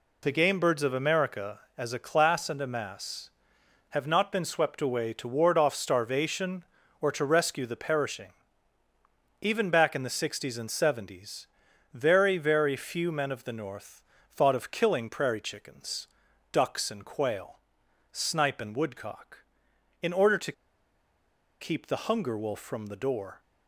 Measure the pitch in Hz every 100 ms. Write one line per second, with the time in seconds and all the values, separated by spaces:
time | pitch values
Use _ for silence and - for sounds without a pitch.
0 | _ _ 147 139 175 190 170 151 143 127
1 | 143 160 135 - 101 101 _ - 120 123
2 | - 156 156 170 - 143 135 120 101 101
3 | - - - _ _ _ _ _ _ 147
4 | 139 165 196 190 160 - 147 - 143 123
5 | 113 113 120 135 170 170 147 - - 127
6 | 113 131 156 - 185 185 - _ _ _
7 | 147 - 143 160 - - 120 117 - 156
8 | 131 - 95 _ _ _ _ _ _ _
9 | _ _ _ _ 208 220 190 165 156 139
10 | 127 - 160 - 139 120 113 - 156 123
11 | 98 92 104 - - _ _ _ _ 127
12 | 143 185 196 185 147 151 151 131 - 170
13 | 170 151 139 127 - 113 101 101 - -
14 | _ _ _ - 139 127 - - 226 147
15 | 113 - 139 110 - 104 - 69 - -
16 | - _ _ _ _ 156 127 - - 104
17 | - - 135 101 87 - _ _ _ _
18 | _ - - 160 143 - 107 110 156 -
19 | 107 - - - _ _ _ _ _ _
20 | 170 180 208 190 - - _ _ _ _
21 | _ _ _ _ _ _ - 156 - 131
22 | - 226 147 107 107 101 - 120 104 98
23 | 135 120 95 - _ _